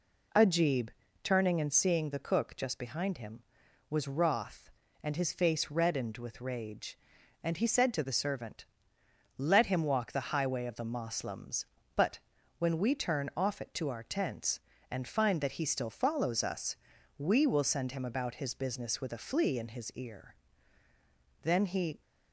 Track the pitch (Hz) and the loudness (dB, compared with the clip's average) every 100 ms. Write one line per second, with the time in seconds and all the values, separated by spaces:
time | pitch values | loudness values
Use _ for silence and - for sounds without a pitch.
0 | _ _ _ 208 214 165 156 131 113 - | _ _ _ 6 6 6 4 4 -2 -10
1 | _ _ - 190 190 170 147 - 185 165 | _ _ 2 4 4 2 2 2 4 2
2 | 151 139 - 170 117 - 131 - 120 156 | 0 -4 0 0 0 -6 -6 -6 -6 -4
3 | 196 165 110 113 _ _ _ _ _ 151 | -4 -4 -8 -10 _ _ _ _ _ -2
4 | 143 139 170 123 104 - - _ _ _ | -2 0 2 0 -4 -14 -20 _ _ _
5 | 151 147 175 - 175 160 - 151 170 143 | -4 -2 -2 2 2 2 -2 0 2 0
6 | 120 110 120 - 127 123 110 110 - - | -4 -6 -10 -8 -6 -4 -6 -8 -12 -14
7 | _ - - _ 165 165 226 - 254 208 | _ -20 -20 _ -4 0 2 4 2 2
8 | 135 - 147 135 113 - - _ _ _ | 0 -2 -2 -4 -6 -12 -20 _ _ _
9 | _ _ _ - 143 196 208 180 151 131 | _ _ _ -6 4 4 6 2 2 0
10 | 117 139 - 147 135 127 123 117 113 120 | 0 -4 -2 0 0 -2 -4 -6 -4 -4
11 | 113 - 113 98 95 - - _ _ - | -4 -6 -6 -8 -4 -6 -6 _ _ 0
12 | 185 - _ _ _ _ 170 160 214 277 | 0 0 _ _ _ _ 0 2 2 0
13 | - 151 139 - 196 - - - 147 117 | 0 -2 -2 0 -2 -2 -8 -4 -4 -4
14 | 113 196 170 85 - - _ _ _ 131 | -6 -2 -2 -2 -4 -4 _ _ _ -6
15 | 127 - 214 170 139 - 156 - 117 - | -2 2 2 2 0 -2 -2 -2 -4 0
16 | 269 320 147 117 98 - - - _ - | 0 2 0 0 -2 -4 -6 -8 _ -20
17 | _ - 147 240 302 147 139 143 127 139 | _ -6 2 4 4 4 2 0 -2 -4
18 | 127 123 123 - 131 - 131 123 120 - | -4 -2 -4 -4 -8 -4 -4 -4 -4 -4
19 | 127 113 - 294 269 127 113 120 110 - | -4 -6 -2 0 2 0 -4 -8 -10 -10
20 | 123 98 - - _ _ _ _ _ _ | -10 -12 -18 -20 _ _ _ _ _ _
21 | _ _ _ _ 156 180 196 185 170 - | _ _ _ _ 0 2 2 0 -2 -6
22 | _ _ _ | _ _ _